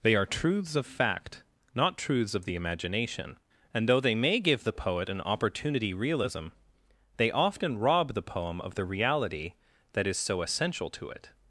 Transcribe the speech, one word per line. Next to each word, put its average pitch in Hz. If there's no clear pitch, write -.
They 110
are 196
truths 175
of 139
fact, -
not 160
truths 117
of 92
the 90
imagination, 87
and 113
though 127
they 123
may 147
give 160
the 110
poet 92
an 95
opportunity 117
realism, 123
they 113
often 160
rob 139
the 107
poem 87
of 92
the 98
reality 95
that 98
is 95
so 92
essential 151
to -
it. -